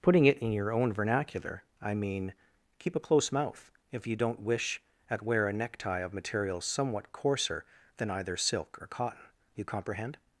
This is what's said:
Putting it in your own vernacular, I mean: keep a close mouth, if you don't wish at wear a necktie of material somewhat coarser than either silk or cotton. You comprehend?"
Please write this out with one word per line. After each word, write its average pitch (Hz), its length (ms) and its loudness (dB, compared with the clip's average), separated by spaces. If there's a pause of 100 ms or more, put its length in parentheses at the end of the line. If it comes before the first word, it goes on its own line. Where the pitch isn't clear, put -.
Putting 175 240 8
it 139 140 8
in 113 120 0
your 104 200 0
own 120 200 2
vernacular, 107 720 -2 (180)
I 104 120 -2
mean: 98 400 -2 (460)
keep - 160 -4
a 160 40 -2
close - 320 4
mouth, - 400 -2 (200)
if - 160 -8
you 113 80 0
don't 117 260 0
wish 117 400 -2 (280)
at 107 120 -2
wear 107 260 2
a 101 60 0
necktie 104 460 -2
of 92 140 -4
material 95 480 -2
somewhat 123 500 -2
coarser 135 540 -2 (320)
than 107 120 -2
either 92 260 -4
silk - 460 -2
or - 60 -14
cotton. - 320 -6 (360)
You 104 100 -8
comprehend?" 107 520 -6 (240)